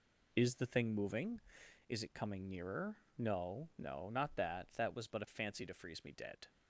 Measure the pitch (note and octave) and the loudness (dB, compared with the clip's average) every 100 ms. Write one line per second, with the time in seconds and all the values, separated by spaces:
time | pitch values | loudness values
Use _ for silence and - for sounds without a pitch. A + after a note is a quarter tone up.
0 | _ _ _ - B2 - B2+ B2+ A#2 G#2+ | _ _ _ 6 6 4 2 4 4 2
1 | G2+ G#2+ G3 A#3 - - - - - A2+ | 2 2 0 -4 -10 -20 -20 -20 -4 -4
2 | G#2+ - G#2+ G2 F#2+ F#2 F2+ A#2 G3+ G#3+ | -2 -2 -2 -2 -4 -4 -2 -2 -2 -6
3 | - - A2+ F#2 F2+ G#2+ D#3+ - C#2 C#2 | -12 0 2 4 2 -2 -6 -6 -4 -4
4 | F#2 A#2+ - - F2 F2 - - A2+ F2 | -2 0 0 2 0 0 -4 0 0 0
5 | A2 A2 G2+ - G#2+ - F2 F2+ F2 D#2+ | -4 -4 -4 -2 -2 -2 -6 -6 -8 -8
6 | D2 C2+ - - - _ | -10 -8 -10 -10 -16 _